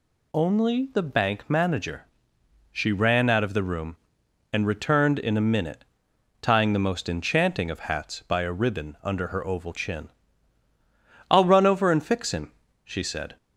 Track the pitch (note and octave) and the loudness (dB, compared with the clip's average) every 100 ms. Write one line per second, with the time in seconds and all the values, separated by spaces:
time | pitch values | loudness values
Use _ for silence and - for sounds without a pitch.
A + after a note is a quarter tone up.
0 | _ _ _ D3+ E3+ G#3 A3+ A#3+ C4+ G3+ | _ _ _ -2 2 2 2 0 -2 -2
1 | D#3 A#2+ G2 G2+ - D3+ F3 C3 F2 C#2 | 0 0 0 -2 -2 0 2 0 -4 -12
2 | _ _ _ _ _ _ _ - A2+ F#2+ | _ _ _ _ _ _ _ -4 -2 2
3 | A2 A#2+ B2 A2 G#2 G#2 F#2 E2+ D#2+ D#2+ | 4 4 4 2 2 -2 -2 -4 -6 -12
4 | _ _ _ _ _ G#2+ G#2 G#2 - D3 | _ _ _ _ _ -2 0 -2 0 2
5 | D3 C#3+ - G#2+ G#2+ A2+ E2 - _ _ | 4 2 0 0 2 0 -2 -10 _ _
6 | _ _ _ _ - A2+ G#2+ G2+ G2 F2+ | _ _ _ _ 2 2 4 2 0 -2
7 | - E2+ - D#3+ F3+ F3 E2+ D#2 - D#2 | -4 -4 -2 0 0 -2 -6 -6 -4 -6
8 | - - _ F2+ F2 F2+ B2 G#2 D2+ D2 | -6 -16 _ -4 -2 -2 -2 -2 -10 -8
9 | G2 F#2+ F2 F#2 D#2+ F2+ E2+ - - E2 | -6 -4 -4 -6 -6 -6 -8 -10 -8 -8
10 | - _ _ _ _ _ _ _ _ _ | -10 _ _ _ _ _ _ _ _ _
11 | _ - _ F#3 F3+ F#3+ G3 F#3 F#3 D#3+ | _ -20 _ 4 6 6 6 2 2 0
12 | - A#3 - E2+ D2 _ _ _ _ G2 | 0 -4 -2 -8 -8 _ _ _ _ -8
13 | F2+ D#2 C#2+ - _ | -6 -8 -12 -16 _